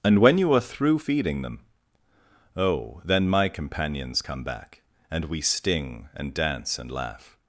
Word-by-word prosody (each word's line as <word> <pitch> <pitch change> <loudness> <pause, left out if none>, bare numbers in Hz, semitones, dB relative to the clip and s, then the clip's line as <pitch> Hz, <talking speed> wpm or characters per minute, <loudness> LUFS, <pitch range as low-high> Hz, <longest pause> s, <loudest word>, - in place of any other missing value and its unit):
"And 100 0 +7
when 125 - +9
you 180 -6 +4
are 125 - +6
through 145 +6 +1
feeding 140 - -1
them?" 60 -2 -10 0.9
"Oh, 95 0 -1
then 95 +2 +3
my 95 +1 +4
companions 75 -6 -4
come 65 -1 -9
back, - - -10 0.3
and 80 0 -3
we 80 0 -5
sting 70 -4 0
and 70 -1 -8
dance 75 -4 -1
and - - -12
laugh." 65 0 -9
80 Hz, 160 wpm, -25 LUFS, 70-105 Hz, 0.9 s, when